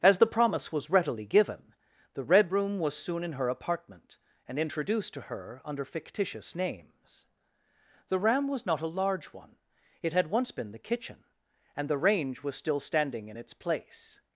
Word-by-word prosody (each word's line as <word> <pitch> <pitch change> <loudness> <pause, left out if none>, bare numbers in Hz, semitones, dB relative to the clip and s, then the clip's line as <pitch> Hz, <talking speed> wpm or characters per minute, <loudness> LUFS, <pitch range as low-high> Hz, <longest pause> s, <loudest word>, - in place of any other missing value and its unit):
As 195 0 +10
the 230 - +9
promise 230 +1 +2
was 150 -1 -2
readily 155 - +3
given, 205 - +3 0.4
the 135 - -4
Red 185 +4 +6
Room 200 0 +1
was 150 -3 0
soon 170 +2 +1
in 170 -2 -4
her 130 -2 -1
apartment, 145 - -5 0.3
and 130 +3 -7
introduced 160 +8 -1
to 140 - -7
her 125 +2 -10
under 140 -2 -4
fictitious 170 +6 -4
names. 175 - -6 0.8
The 190 - +1
ram 240 +8 +3
was 270 -6 -3
not 165 -4 +1
a 160 - -2
large 190 -3 -1
one; - - -19 0.4
it 165 -1 -1
had 180 -3 +3
once 240 +5 +1
been 105 -3 -7
the 115 - -12
kitchen, 235 - -5 0.5
and 145 +1 -4
the 145 - +2
range 160 -7 +2
was 140 -2 -3
still 150 -2 +1
standing 135 -9 0
in 110 +2 -12
its 115 0 -7
place. - - -3
165 Hz, 180 wpm, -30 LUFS, 140-195 Hz, 0.8 s, As